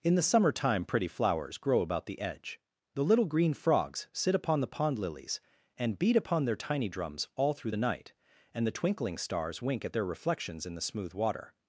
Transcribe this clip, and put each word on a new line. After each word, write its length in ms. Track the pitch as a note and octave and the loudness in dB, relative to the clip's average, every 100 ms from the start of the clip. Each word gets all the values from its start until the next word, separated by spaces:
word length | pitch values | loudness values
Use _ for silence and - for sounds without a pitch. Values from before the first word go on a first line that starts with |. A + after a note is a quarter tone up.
"In 120 | E3+ | 4
the 80 | F3+ | 4
summer 280 | - A3+ F3+ | 6 6 4
time 320 | - C3 G2+ | 4 2 2
pretty 240 | F2+ A#2+ F2+ | 2 0 0
flowers 520 | - G#2+ E2 C#2 - | 0 2 2 -2 -6
grow 220 | C#3 A#2+ | 2 2
about 260 | E2+ E2+ - | 2 -2 -4
the 120 | - | -6
edge, 400 | G2 D2+ - - _ _ _ | -6 -6 -12 -16 _ _ _
the 80 | C#3 | -4
little 220 | D3 A3+ | 2 4
green 280 | F#3 D#3 E3+ | 4 2 2
frogs 540 | C#3+ - B2+ C#2+ - - | 2 4 4 2 -8 -10
sit 220 | - - | -4 0
upon 260 | F#3 - D3+ | 0 2 0
the 80 | C3 | 0
pond 300 | - D3+ A#2+ | 0 0 0
lilies 420 | F#2 C#2+ - - _ _ _ - | -4 -6 -10 -12 _ _ _ -4
and 220 | A#2+ G2 | -4 0
beat 160 | G#3 | 2
upon 300 | A#3 - E3 | 2 2 0
their 100 | B2+ | 0
tiny 340 | G#2+ - D3 G#2+ | -2 -2 -2 -2
drums 380 | F#2 E2 D2 - | -2 -6 -6 -8
all 180 | - C#3+ | -2 -2
through 180 | C#3+ A2+ | 0 -4
the 80 | G#2 | -2
night, 360 | A#2+ D#2 - _ _ _ _ | -2 -2 -8 _ _ _ _
and 100 | A#2 | -2
the 60 | A2+ | -2
twinkling 460 | - F3+ G#3 A2 E2 | 0 -2 0 -4 -4
stars 440 | - F2+ D#2+ - | -4 -4 -4 -4
wink 240 | B2 B2 | -4 -4
at 120 | F#2 | -4
their 120 | A2+ | -2
reflections 600 | F#2+ E2+ E3 D#3+ - D#2+ F2+ | -2 -2 -2 -4 -6 -8 -8
in 80 | |
the 60 | E2 | -8
smooth 320 | - G#2+ F2+ | -6 -6 -6
water. 420 | F#2 A2 - - _ | -2 -2 -2 -10 _